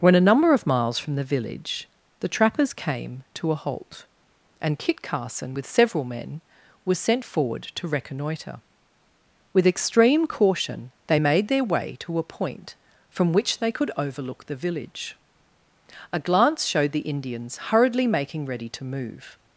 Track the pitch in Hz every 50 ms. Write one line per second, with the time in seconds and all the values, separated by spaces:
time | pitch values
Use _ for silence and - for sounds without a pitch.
0 | 170 180 180 180 180 196 220 269 330 339 302 233 - 156 135 123 117 117 117 -
1 | - 151 143 139 135 131 143 131 110 - - - - - - - - _ _ _
2 | _ _ _ _ - 180 - - 220 220 - - 285 - - - - 165 135 120
3 | 120 120 123 131 - _ _ - - 160 156 147 - 147 127 - - _ - -
4 | - _ _ _ _ _ _ _ _ _ _ _ - 156 151 - - - 320 -
5 | - - - 131 120 123 - - - 131 131 139 139 - - - 233 226 - 160
6 | 127 123 120 120 - 135 143 160 _ _ _ _ _ _ _ _ _ 185 185 -
7 | - - 226 262 240 - - 165 143 117 120 - 180 - _ - - 165 151 135
8 | - - 139 135 147 151 160 - - - - - _ _ _ _ _ _ _ _
9 | _ _ _ _ _ _ _ _ _ _ _ 190 170 185 180 - - - - 233
10 | 226 247 285 320 330 - - - 214 190 185 - - - 117 120 117 127 _ _
11 | _ - 160 151 151 147 147 180 208 214 269 269 262 208 175 120 - 117 123 -
12 | - - 165 165 156 - - - 190 139 - - - - - _ _ _ _ _
13 | _ _ _ - 185 170 160 196 240 - - - 240 233 226 - 294 247 - -
14 | 143 143 127 - 135 127 131 _ - - 147 127 151 175 175 151 - - _ -
15 | - - - _ _ _ _ _ _ _ _ _ _ _ _ _ _ _ - -
16 | - - - 165 - - 180 185 226 285 320 - - - - 165 143 147 143 151
17 | - - 143 143 131 131 120 117 120 120 - - - - - 226 247 254 226 254
18 | 254 240 196 147 139 - - 156 147 135 127 113 117 117 - - 135 127 131 139
19 | 127 110 - 127 - - - _ _ _ _